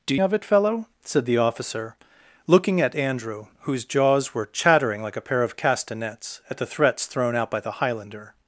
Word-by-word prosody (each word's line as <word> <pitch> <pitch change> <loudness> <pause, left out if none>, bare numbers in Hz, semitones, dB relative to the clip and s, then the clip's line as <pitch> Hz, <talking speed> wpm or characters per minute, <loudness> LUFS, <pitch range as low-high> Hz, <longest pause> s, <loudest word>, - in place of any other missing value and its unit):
"Do 135 - +1
of 190 +2 +2
it, 215 -2 +1
fellow?" 210 +3 +2 0.2
said 145 -5 0
the 120 -1 +2
officer, 115 -1 -2 0.5
looking 185 +1 +5
at - - +1
Andrew, 120 -7 -4 0.2
whose 130 -6 -4
jaws 135 +1 +2
were 105 -1 -5
chattering 130 -5 +3
like 105 -2 -8
a - - -9
pair 125 -3 +1
of 120 - -4
castanets 115 -5 -3
at - - -8
the - - -3
threats - - +1
thrown 120 -2 -2
out 115 -1 -1
by 110 - -1
the - - -7
Highlander. 110 -3 -5
125 Hz, 190 wpm, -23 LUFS, 110-150 Hz, 0.5 s, looking